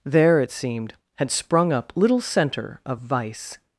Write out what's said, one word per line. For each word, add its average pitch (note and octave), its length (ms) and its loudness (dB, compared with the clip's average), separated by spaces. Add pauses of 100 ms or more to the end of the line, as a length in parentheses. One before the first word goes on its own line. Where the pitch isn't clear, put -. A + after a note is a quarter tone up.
There, D#3 360 4
it B2+ 120 0
seemed, A#2 440 -6 (220)
had C3+ 120 -2
sprung E3+ 420 0
up B2 240 -4
little A#3+ 260 2
center C3+ 640 -2
of B2+ 140 -8
vice. A#2+ 600 -6 (200)